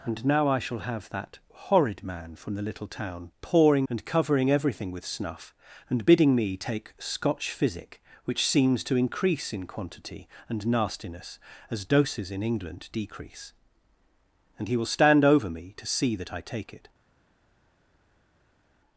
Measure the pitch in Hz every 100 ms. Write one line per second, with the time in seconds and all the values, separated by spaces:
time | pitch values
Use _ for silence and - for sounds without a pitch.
0 | 117 110 127 147 147 131 - 117 120 113
1 | - 98 - - _ - - 196 131 101
2 | 92 87 82 80 - 101 104 - 104 -
3 | 101 87 87 _ - 170 156 139 135 113
4 | - 165 151 139 131 143 143 - 95 90
5 | - - 95 85 - _ - - _ 127
6 | 107 170 147 123 104 95 - 110 - _
7 | - - 139 - - - 127 85 - -
8 | _ - - 117 - 151 131 123 - 127
9 | 123 - 185 147 - 98 90 - 90 -
10 | - 87 85 - - 113 107 120 104 -
11 | 95 85 - - - - - 110 95 143
12 | 139 - 90 98 113 113 87 87 - 113
13 | 104 - - - - _ _ _ _ _
14 | _ _ _ _ _ - 107 117 113 -
15 | 151 151 143 147 104 82 90 - 107 -
16 | 127 101 - 87 - 113 - - - _
17 | _ _ _ _ _ _ _ _ _ _
18 | _ _ _ _ _ _ _ _ _